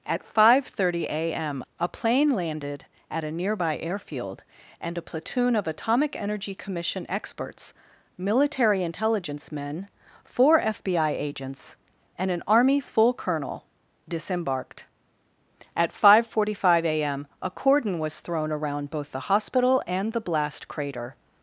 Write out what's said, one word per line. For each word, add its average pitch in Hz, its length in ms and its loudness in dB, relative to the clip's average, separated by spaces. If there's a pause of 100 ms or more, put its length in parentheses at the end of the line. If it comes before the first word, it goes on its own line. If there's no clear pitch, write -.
At 170 220 -4
five 233 400 6
thirty 170 400 0
A 160 260 -2
M, 147 320 -4 (160)
a 175 80 0
plane 269 440 2
landed 156 560 -4 (240)
at 156 120 -2
a 151 80 -4
nearby 175 460 -2
airfield 135 640 -6 (380)
and 170 180 -6
a 175 40 -4
platoon 247 540 -2
of 202 120 0
Atomic 240 480 0
Energy 202 400 -6
Commission 175 520 -6
experts, - 640 -8 (460)
military 214 640 2
intelligence 175 680 -2
men, 151 380 -6 (340)
four 302 380 4
F 220 240 -2
B 180 120 0
I 156 140 2
agents 139 640 -6 (420)
and 190 140 -2
an 175 160 -2
Army 254 320 4
full 240 340 2
colonel 156 540 -4 (400)
disembarked. 156 800 -4 (880)
At 170 160 0
five 220 340 8
forty 208 340 0
five 170 260 4
A 156 180 0
M 143 240 -4 (140)
a 180 100 -6
cordon 240 480 2
was 156 220 -4
thrown 156 320 -2
around 147 380 -4
both 147 200 -6
the 135 160 -6
hospital 247 580 2
and 196 280 -2
the 233 80 -2
blast 151 480 -4
crater. 135 480 -6 (260)